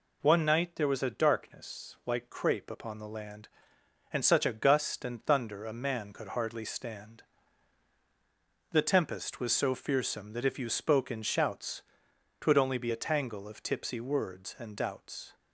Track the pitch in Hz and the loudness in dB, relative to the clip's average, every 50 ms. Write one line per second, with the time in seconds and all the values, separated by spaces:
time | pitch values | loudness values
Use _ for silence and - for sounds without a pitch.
0 | _ _ _ _ - 147 165 170 156 151 151 165 175 175 _ - 156 139 139 127 | _ _ _ _ 4 6 6 6 6 4 2 2 2 -2 _ -2 0 0 2 0
1 | 139 123 107 - 156 151 127 - - - - 78 - - - - - - - _ | 0 -4 0 4 4 4 4 4 0 -12 -20 -18 -16 -14 -14 -14 -16 -18 -20 _
2 | _ 120 120 123 120 _ - - - 165 127 101 - - 110 _ - 113 107 107 | _ -4 -4 -4 -4 _ -10 -2 0 0 0 0 -4 -10 -12 _ -8 -10 -8 -8
3 | 107 107 110 110 107 104 104 104 117 - _ _ _ _ _ _ _ _ _ _ | -10 -8 -8 -8 -8 -8 -12 -14 -16 -20 _ _ _ _ _ _ _ _ _ _
4 | _ _ - 143 123 - 180 147 - 139 113 110 - 139 147 151 - - - - | _ _ -4 0 4 4 4 4 4 0 -2 4 6 6 6 6 4 -4 -8 -6
5 | - 127 123 113 _ - 147 135 120 107 107 98 107 110 113 117 127 139 135 117 | -6 -6 -8 -4 _ 2 2 2 2 -4 -8 -8 -6 -8 -6 -4 -2 -2 -2 -2
6 | 104 101 101 - 110 98 - 123 117 110 117 117 107 - - - - 120 110 101 | -4 -8 -10 -12 -10 -6 -2 -2 -2 -2 -4 -6 -8 -6 -8 -8 -8 -8 -8 -10
7 | 104 110 117 113 - _ _ _ _ _ _ _ _ _ _ _ _ _ _ _ | -12 -16 -20 -20 -20 _ _ _ _ _ _ _ _ _ _ _ _ _ _ _
8 | _ _ _ _ _ _ _ _ _ _ _ _ _ _ - 156 151 - - 185 | _ _ _ _ _ _ _ _ _ _ _ _ _ _ 2 4 4 6 4 4
9 | 160 - 117 92 - - - - 127 117 - - - 131 131 - - - 135 131 | 4 4 -4 -6 -6 -10 -6 -4 -2 0 0 2 2 0 0 0 -2 0 0 0
10 | 120 - - 107 104 104 107 120 127 135 - - 123 117 - - - - 147 139 | 0 -2 -6 -8 -10 -6 -6 0 0 0 0 -2 -4 -4 -4 -2 2 4 4 4
11 | 127 - 120 110 110 - - - 156 120 101 - - - - - _ _ _ _ | 4 0 -6 -6 -4 -2 0 2 2 2 0 -4 -10 -10 -10 -12 _ _ _ _
12 | _ _ _ _ _ _ _ _ - 160 143 139 135 131 131 123 120 117 113 - | _ _ _ _ _ _ _ _ 2 4 6 6 4 4 0 -2 0 -2 -2 -2
13 | - - 156 147 139 120 107 101 98 104 107 - _ - 139 - - - - 113 | -2 -2 0 -2 -2 -4 -8 -8 -10 -10 -14 -12 _ -4 -4 -4 -4 -8 -6 -6
14 | 117 131 147 139 113 95 92 95 95 - - - 120 107 104 101 123 101 98 - | -4 -2 0 0 -2 -2 -6 -12 -14 -16 -12 -10 -12 -10 -4 -4 -4 -4 -4 -8
15 | _ - - - - - - _ _ _ | _ -16 -14 -14 -16 -18 -20 _ _ _